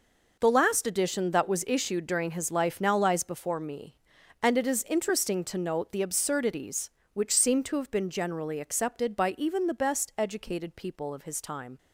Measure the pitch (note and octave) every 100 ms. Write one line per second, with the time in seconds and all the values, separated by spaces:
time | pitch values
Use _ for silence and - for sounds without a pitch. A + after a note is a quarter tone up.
0 | _ _ _ _ A#3 A#3+ E4+ - A#3 F#3+
1 | F#3 - F3+ F3 F3 F#3 - B3+ - F3+
2 | D#3 F3 E3+ E3 E3+ E3+ E3+ - G3 G#3
3 | G3 F3+ - E3+ F3 E3 D#3 C#3+ - _
4 | _ _ - _ A#3 B3 B3 B3 - D#4+
5 | - F#4 - F#3+ E3+ E3+ E3+ D#3+ - G3
6 | F#3+ - - C#4+ A#3+ D#3+ G#2 - - _
7 | _ G3+ G#3 - B3 C4 C4 D4 C4 G3+
8 | F#3+ F#3+ F3 E3 D#3 D3+ D3 - A#3 -
9 | A#3+ G#3 F#3 - D4+ F#4+ F4+ B3 C4+ C#4+
10 | - - G#3+ G#3+ - F3 E3 - F#3 -
11 | D3 C#3 D#3+ D3 - C#3+ B2 B2+ _